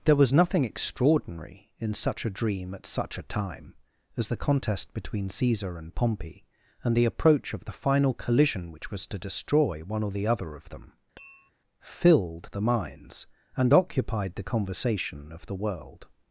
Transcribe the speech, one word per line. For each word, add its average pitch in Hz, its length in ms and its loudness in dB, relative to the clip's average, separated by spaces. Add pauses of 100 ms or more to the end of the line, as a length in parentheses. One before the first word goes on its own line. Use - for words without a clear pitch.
There 151 100 6
was 135 180 6
nothing 160 320 4
extraordinary - 1120 -2
in 107 160 -4
such - 320 -2
a 110 60 -2
dream 95 420 -4
at 95 140 -8
such - 320 -2
a - 40 -10
time, 92 520 -6 (420)
as 117 120 0
the - 80 -2
contest - 580 -2
between 98 340 -4
Caesar 104 480 0
and 82 180 -14
Pompey, 113 520 -2 (380)
and 117 120 2
the 120 80 4
approach 135 500 2
of 101 120 -8
the - 80 -6
final 139 400 2
collision 120 580 2
which - 200 -12
was - 160 -6
to 98 120 -6
destroy 98 600 0
one 107 220 -4
or 104 80 -2
the 101 160 -2
other 95 280 -2
of 69 140 -18
them, 60 240 -14 (880)
filled 90 720 2
the 101 100 -4
minds 90 640 -2 (300)
and 127 160 4
occupied 110 640 2
the 107 80 -6
conversation 95 880 -2
of 82 140 -14
the 98 100 -6
world. 92 520 -6 (220)